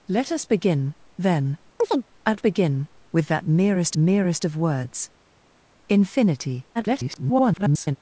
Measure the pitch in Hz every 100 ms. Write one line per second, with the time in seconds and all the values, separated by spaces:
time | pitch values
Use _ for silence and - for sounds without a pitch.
0 | - 196 269 330 - 208 196 147 135 -
1 | - - 185 165 135 143 - _ 466 302
2 | - _ - 214 226 175 170 135 143 -
3 | _ 165 156 156 165 160 202 185 170 151
4 | 165 202 180 165 180 156 165 135 127 -
5 | - _ _ _ _ _ _ _ - 202
6 | 190 - 214 139 139 127 - - 202 269
7 | 123 - 135 262 254 180 190 147 - 139